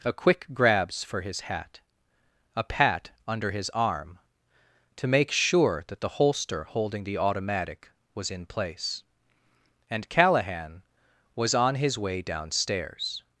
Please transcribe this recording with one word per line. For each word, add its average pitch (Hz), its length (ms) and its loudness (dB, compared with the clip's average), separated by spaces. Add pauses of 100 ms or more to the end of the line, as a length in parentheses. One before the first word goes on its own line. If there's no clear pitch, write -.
A 120 80 0
quick - 400 2
grabs 107 520 4
for - 180 -6
his 95 200 -8
hat, - 380 -10 (760)
a 113 80 -2
pat - 480 2 (160)
under 107 240 -4
his 98 180 -6
arm, 87 500 -2 (760)
to - 120 -4
make 135 240 2
sure 110 560 2
that - 140 -12
the 101 80 -4
holster 143 540 0
holding 107 400 -4
the 98 140 -4
automatic 95 720 -2 (260)
was 98 160 -6
in 90 160 -10
place, - 560 -6 (880)
and 110 200 -6
Callahan 92 720 2 (540)
was 117 180 0
on 127 220 4
his 135 220 -2
way 95 240 -2
downstairs. 82 1000 -6 (160)